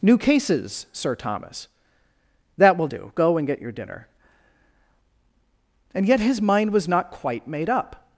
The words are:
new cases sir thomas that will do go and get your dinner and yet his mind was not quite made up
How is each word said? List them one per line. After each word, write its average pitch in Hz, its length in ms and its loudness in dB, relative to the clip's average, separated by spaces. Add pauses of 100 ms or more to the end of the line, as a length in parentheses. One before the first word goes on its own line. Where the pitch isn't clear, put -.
new 226 160 6
cases 220 720 0
sir 131 240 -6
thomas - 520 -10 (880)
that 185 200 8
will 160 100 -2
do 123 300 -10
go 170 220 2
and 151 100 -2
get 139 140 -4
your 117 120 -10
dinner - 360 -12 (1900)
and 190 120 0
yet 247 140 4
his 226 200 0
mind 208 300 2
was 196 160 0
not 180 240 0
quite 123 360 -8
made 147 220 -6
up - 360 -6 (140)